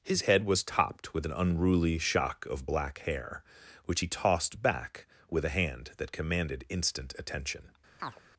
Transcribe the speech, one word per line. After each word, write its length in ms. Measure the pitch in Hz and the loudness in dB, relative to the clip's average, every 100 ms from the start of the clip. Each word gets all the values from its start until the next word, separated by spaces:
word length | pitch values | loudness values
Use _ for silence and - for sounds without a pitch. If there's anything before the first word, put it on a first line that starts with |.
His 200 | - 185 | 0 0
head 220 | - 98 | 6 4
was 180 | 104 95 | 6 2
topped 500 | - - - - - | 2 2 0 -2 -6
with 140 | 80 78 | -4 -4
an 40 | |
unruly 680 | - 90 82 92 90 82 82 | 0 2 4 4 6 4 2
shock 460 | - - 69 - - | 0 0 0 -4 -6
of 200 | 67 | -6
black 340 | 65 76 69 - | -2 -2 -2 -6
hair 460 | - 69 58 - _ - - - | -4 -4 -6 -12 _ -20 -20 -14
which 160 | - 87 | -4 -2
he 80 | 87 | -2
tossed 560 | - 101 85 - - | 2 4 4 0 0
back 440 | 127 69 - - - - _ | 0 0 -8 -14 -20 -20 _
with 160 | 82 | 0
a 60 | 76 | 0
hand 400 | 85 80 60 62 - | 0 0 -2 -12 -8
that 120 | - | -8
commanded 540 | - 80 87 80 67 - | -4 -2 0 0 -4 -4
instant 440 | 90 - - 67 - | -2 -2 -4 -10 -10
attention. 580 | - 69 67 - - _ _ - 147 - - | -8 -6 -6 -10 -14 _ _ -10 -10 -10 -20